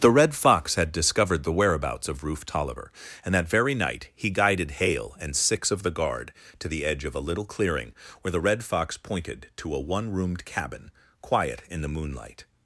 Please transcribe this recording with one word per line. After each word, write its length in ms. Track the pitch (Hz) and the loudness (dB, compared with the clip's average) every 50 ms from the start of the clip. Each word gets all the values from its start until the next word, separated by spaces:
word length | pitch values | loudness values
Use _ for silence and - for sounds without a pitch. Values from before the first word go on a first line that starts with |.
The 80 | - 120 | 8 8
Red 240 | 117 143 151 160 147 | 8 8 6 4 2
Fox 400 | - - 139 110 85 - - - | 2 6 6 6 6 4 -2 0
had 180 | 95 85 78 | 0 0 0
discovered 520 | 78 82 78 - - - 107 92 90 80 69 | 0 0 0 2 2 2 2 2 2 0 0
the 80 | 82 | 0
whereabouts 560 | 82 90 104 98 82 78 73 65 58 - - | 2 4 4 4 4 2 0 -4 -4 -4 -6
of 160 | - 73 69 78 | -6 -6 -4 -4
Rufe 200 | 76 78 - - | -6 -6 -6 -8
Tolliver, 480 | - - 78 73 67 60 - - - _ - - - - - - | -4 -4 -2 -2 -4 -6 -10 -12 -16 _ -18 -18 -18 -18 -10 -2
and 120 | 92 95 | 2 2
that 120 | 92 87 | 2 2
very 280 | 82 - 110 120 139 139 | 4 2 2 4 2 0
night 340 | 120 85 65 58 62 - - _ | 0 0 -2 -2 -6 -12 -18 _
he 160 | - - 107 | -6 -4 -2
guided 400 | 95 104 101 101 98 90 82 73 | 2 4 4 4 4 2 0 -4
Hale 440 | 69 - 92 92 76 58 53 52 - - | -2 0 0 2 2 0 -4 -8 -10 -10
and 160 | - 73 65 | -8 -4 -2
six 340 | - - - 110 - - - | 0 2 2 0 0 0 -2
of 140 | 107 95 95 | -2 0 0
the 80 | 87 | -4
guard 420 | 80 82 80 71 62 60 60 - - - - - - | 0 0 -2 -2 -2 -4 -8 -12 -16 -20 -20 -20 -18
to 100 | _ - | _ -8
the 160 | - 80 78 71 | -6 -4 -2 -2
edge 220 | 78 78 69 71 | -2 -2 -2 -4
of 80 | 71 64 | -6 -6
a 60 | 69 | -4
little 260 | 69 80 87 101 104 | -4 -2 -4 -4 -4
clearing 480 | 101 - - 104 92 78 65 57 57 - - - - - - _ | -6 -2 0 0 0 0 -2 -4 -8 -16 -20 -20 -20 -20 -8 _
where 80 | 95 | -2
the 80 | 85 87 | -2 2
Red 240 | 80 101 107 117 117 | 2 2 2 2 0
Fox 340 | - 101 85 82 - - | -2 0 0 0 -2 -6
pointed 540 | - - - 107 92 82 - - 64 - - _ | -12 -6 -4 -4 -4 -4 -6 -12 -12 -14 -16 _
to 180 | - - 80 73 | -10 -6 -4 -4
a 40 | 67 | -4
one 320 | 69 76 92 101 113 110 | -2 -2 -2 -2 -2 -2
roomed 320 | 98 92 92 90 90 90 - | -2 0 0 0 -2 -4 -8
cabin, 460 | - - - 78 - - - - - _ _ _ _ _ _ | -6 -6 -6 -6 -6 -10 -14 -16 -20 _ _ _ _ _ _
quiet 400 | - - 131 110 85 69 58 - - - | -2 0 2 2 2 0 -4 -8 -12 -10
in 140 | 87 82 76 | -8 -6 -4
the 40 | |
moonlight. 580 | 73 73 78 78 73 67 60 55 - - - - _ _ _ _ | -4 -4 -4 -4 -4 -6 -8 -12 -14 -18 -20 -20 _ _ _ _